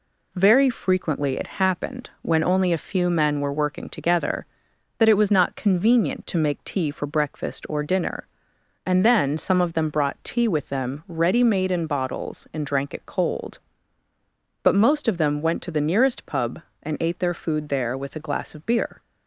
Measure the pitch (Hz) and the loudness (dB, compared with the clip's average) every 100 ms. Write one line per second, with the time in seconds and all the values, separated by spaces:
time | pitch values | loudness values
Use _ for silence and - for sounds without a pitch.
0 | _ _ _ 180 196 247 277 - - 185 | _ _ _ 2 4 6 4 0 0 0
1 | - 139 143 131 - - 190 180 - - | 0 -2 -2 -2 -6 -2 -2 0 -6 -8
2 | - _ - 160 - 190 185 165 - 180 | -14 _ -2 0 2 2 2 -2 -2 -2
3 | 175 170 151 147 143 143 147 - - - | 0 2 0 0 -2 0 -2 -4 -10 -4
4 | 165 175 - - - _ _ _ _ _ | 0 0 0 -4 -8 _ _ _ _ _
5 | 220 208 208 196 180 - 202 180 208 247 | 2 4 4 2 2 0 0 2 4 4
6 | 160 - - 170 151 143 - 196 156 - | 2 -4 -4 0 0 -2 -4 -2 -2 -2
7 | 147 151 147 - 151 - - 151 147 185 | -4 -2 -2 -4 -8 -8 -6 -6 -2 -2
8 | 165 - - _ _ _ _ _ - 185 | -2 -6 -14 _ _ _ _ _ 0 4
9 | 208 226 139 156 - 180 175 165 156 151 | 4 4 2 -2 0 0 2 0 0 0
10 | 143 - - - 233 156 - 139 127 143 | 0 -2 -6 -2 0 0 -2 -4 -2 -6
11 | - 165 165 233 240 196 185 175 160 143 | -8 0 2 4 2 2 0 -2 -2 -2
12 | 131 - - - - 156 143 139 139 - | -2 -4 -8 -10 -10 -6 -2 -2 -2 -8
13 | - - 165 82 - - _ _ _ _ | -6 -2 -2 -2 -8 -14 _ _ _ _
14 | _ _ _ _ _ _ 185 185 226 302 | _ _ _ _ _ _ 2 4 4 4
15 | - 170 151 147 156 170 - 156 147 190 | 0 0 0 2 0 -2 -2 -2 0 2
16 | 262 - - 139 117 160 _ _ - 156 | 2 0 -6 -2 -2 -4 _ _ -8 -4
17 | 165 170 180 170 - 156 151 139 117 131 | -4 -2 -4 -2 -4 -4 -2 -2 -2 -4
18 | 139 156 147 135 135 151 - 233 - - | -6 -8 -4 -6 -6 -10 -2 0 -2 -8
19 | _ _ | _ _